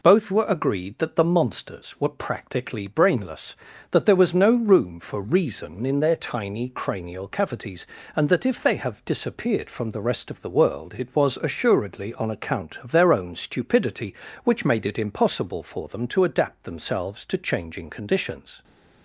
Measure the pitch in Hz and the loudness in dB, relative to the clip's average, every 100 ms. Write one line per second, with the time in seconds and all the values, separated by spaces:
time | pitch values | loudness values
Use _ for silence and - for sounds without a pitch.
0 | - 214 220 196 - 160 143 98 92 - | 8 6 4 -2 0 0 0 -2 -6 -6
1 | 160 - 165 175 127 - - - - - | -2 2 2 4 2 -4 -12 -16 -16 -4
2 | 143 - - 95 _ 123 123 113 98 - | -4 -4 -8 -8 _ -6 -6 -8 -6 2
3 | 190 127 90 78 - - - - - 170 | 4 4 -4 -12 -14 -18 -20 -20 0 2
4 | - 185 180 175 202 240 220 185 92 85 | 6 6 6 6 4 4 6 4 4 -10
5 | - 104 104 180 151 - 80 85 131 143 | -8 -6 0 0 0 -6 -10 -4 -2 2
6 | 156 160 - 120 101 107 127 - - 101 | 2 0 -4 -4 -4 -4 -6 -4 -6 -4
7 | 87 90 95 - 202 117 104 90 - - | -8 -10 -8 -4 -2 -4 -8 -12 -16 -20
8 | - - 151 180 254 254 285 151 127 - | -6 -2 2 2 2 0 0 0 -4 -8
9 | - 151 127 - 240 196 - - 113 104 | -4 -2 -4 -6 -2 -2 -2 -6 -6 -2
10 | 110 120 - 110 95 104 139 71 82 110 | -2 -2 -6 -10 -2 2 2 2 -10 -8
11 | 123 151 143 - 147 - 247 180 101 - | -2 2 2 0 -6 0 2 2 2 -8
12 | 101 - 110 107 - 117 82 - 120 165 | -8 -4 -6 -4 -4 -4 -6 -14 0 4
13 | 180 120 87 85 - - - 240 135 - | 6 4 0 -8 -6 -6 2 2 2 -4
14 | 104 - - - - 233 143 113 104 110 | -10 -10 -18 -4 0 0 2 2 0 -2
15 | 104 - 226 - 95 87 - - 78 98 | -4 0 0 0 -4 -6 -6 -8 -8 -6
16 | 123 190 180 - - _ - 85 - 107 | -2 2 2 2 -2 _ -12 -10 -4 -4
17 | 90 104 - 185 - 113 82 - - - | -4 -8 -6 -6 -2 -4 -4 -12 -12 -10
18 | 104 190 - 71 - - _ _ _ _ | -2 -2 -2 -10 -14 -20 _ _ _ _